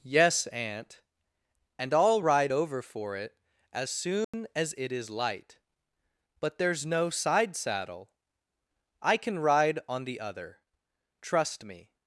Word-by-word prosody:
"Yes, 165 +5 +5
aunt; 115 -2 -8 0.7
and 130 +3 -4
I'll 215 +7 +6
ride 145 -3 +4
over 135 -4 -1
for 105 -2 -8
it 100 - -9 0.4
as 125 +1 -3
soon 220 +5 -3
as 160 0 -1
it 130 -1 -5
is 120 -3 -5
light." 120 +3 -5 0.8
"But 155 +1 -4
there's 175 -4 +1
no 165 +1 +1
side 190 +2 +2
saddle." 90 -3 -5 0.9
"I 220 - +4
can 225 -9 -5
ride 150 +1 +4
on 130 +1 -4
the 125 -3 -8
other: 105 -3 -11 0.6
trust 160 -9 -1
me." 100 0 -18
145 Hz, 135 wpm, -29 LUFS, 120-170 Hz, 0.9 s, I'll